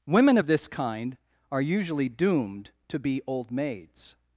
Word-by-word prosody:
"Women 235 - +8
of 200 - +4
this 155 -1 +2
kind 115 +3 -5 0.4
are 135 -1 0
usually 160 -4 0
doomed 115 - -1 0.2
to 155 - -4
be 135 -1 -2
old 130 -2 -5
maids." 80 - -7
135 Hz, 150 wpm, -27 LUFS, 115-155 Hz, 0.4 s, Women